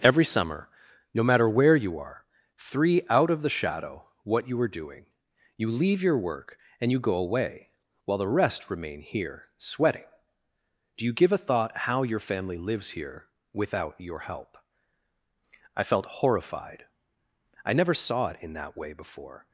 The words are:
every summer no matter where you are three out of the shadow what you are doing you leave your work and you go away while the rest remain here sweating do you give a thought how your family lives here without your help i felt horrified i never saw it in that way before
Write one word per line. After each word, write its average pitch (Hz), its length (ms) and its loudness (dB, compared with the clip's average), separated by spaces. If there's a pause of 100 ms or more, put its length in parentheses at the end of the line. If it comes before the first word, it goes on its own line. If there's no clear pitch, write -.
every 143 220 8
summer 80 420 -2 (460)
no 113 80 0
matter 120 260 6
where 135 280 6
you 95 240 -2
are 71 260 -14 (320)
three 170 500 0
out 139 220 6
of 156 140 0
the 147 80 0
shadow 78 520 -4 (200)
what 117 240 0
you 123 120 -2
are 120 80 2
doing 80 380 -10 (520)
you 110 120 0
leave 180 320 2
your 175 160 2
work 85 400 -6 (220)
and 120 120 2
you 131 80 2
go 120 140 2
away 92 560 -2 (360)
while 101 120 0
the 98 100 -2
rest 143 440 0
remain 78 300 -8
here 73 480 -8 (100)
sweating - 460 -2 (920)
do 113 80 -6
you 120 80 0
give 175 180 6
a 202 60 2
thought 117 400 0
how 123 240 -2
your 113 160 -2
family 95 400 -4
lives 98 320 -4
here 69 380 -10 (260)
without 98 460 -4
your 87 220 -10
help - 360 -12 (1160)
i 147 80 -2
felt 101 240 0
horrified - 800 -2 (760)
i 101 100 -2
never 170 200 2
saw 120 360 0
it - 120 -8
in 80 140 -12
that 76 240 -10
way 76 160 -8
before 67 600 -16